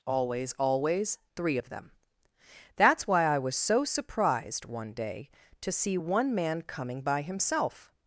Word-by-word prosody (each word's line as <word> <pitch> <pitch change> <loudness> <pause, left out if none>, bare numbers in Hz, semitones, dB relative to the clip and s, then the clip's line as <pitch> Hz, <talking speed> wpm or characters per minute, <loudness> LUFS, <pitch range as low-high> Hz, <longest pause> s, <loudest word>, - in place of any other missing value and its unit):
Always 125 -1 -1
always 150 +10 0 0.2
three 165 -6 0
of 120 - -4
them. - - -13 0.8
That's - - +7
why 175 -4 +5
I 150 -2 +3
was 130 -1 -2
so 230 +6 +3
surprised 215 - -1
one 115 -2 -9
day, 115 +4 -7 0.3
to 190 - -4
see 195 -1 0
one 210 +9 +1
man 165 -2 -1
coming 130 -4 -8
by 140 +1 0
himself. 195 - -2
150 Hz, 150 wpm, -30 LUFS, 130-190 Hz, 0.8 s, That's